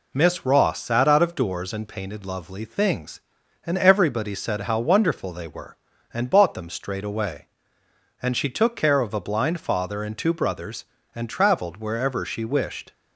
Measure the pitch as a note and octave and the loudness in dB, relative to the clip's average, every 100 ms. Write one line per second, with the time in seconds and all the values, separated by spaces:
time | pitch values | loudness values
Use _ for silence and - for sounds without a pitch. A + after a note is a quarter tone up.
0 | _ C3 E3+ F3 C3 C#3 F2 - - A#2 | _ 2 2 2 2 4 4 0 0 4
1 | C#3 D3 E3+ - G#2+ F2+ F#2 G#2+ G#2+ - | 6 6 4 0 -2 -2 -4 -6 -6 -8
2 | F#2+ G#2 F#2+ F#2 E2+ F#2+ A2 - G#3 G#2+ | -8 -8 -6 -8 -8 -10 -6 0 0 0
3 | D2+ - _ _ _ _ - F3+ F#3 G3 | -6 -16 _ _ _ _ -4 4 4 6
4 | E3 A2+ G#2 G2 - G#2 G2+ A2+ B2 G3+ | 2 0 -4 -4 -4 -4 0 -2 2 4
5 | F#3+ - F#2 E2+ E2 D#2 - - _ _ | 2 -2 -6 -6 -8 -10 -14 -18 _ _
6 | _ A#2+ B2 F#3+ G3+ - E2+ - - G2 | _ -6 4 6 4 2 -10 -10 -6 -4
7 | G#2 G#2 G2+ D2+ _ _ _ _ _ _ | -4 -2 -4 -6 _ _ _ _ _ _
8 | _ _ B2+ B2+ C3 - A3+ A3+ D#3 C#3+ | _ _ -4 -2 -4 0 0 2 2 2
9 | A2+ G#2 F#2 G#2 C3+ F3 - F#2+ F#2 G#2 | 0 -4 -2 -2 -2 -2 -2 -2 -2 -4
10 | G#2+ G#2+ D#3+ E3 A#2+ F2+ F2 A#2 - _ | -4 -2 -2 0 -2 -2 -8 -10 -16 _
11 | _ A#2 A#2 - G3+ F#3 E2+ F#2 G#2+ A2+ | _ -8 -8 0 2 2 -2 -6 -4 -2
12 | C3 A#2+ F2+ - A2+ C#3 E2 - - _ | -2 -2 -4 -6 -2 0 -2 -8 -14 _
13 | _ | _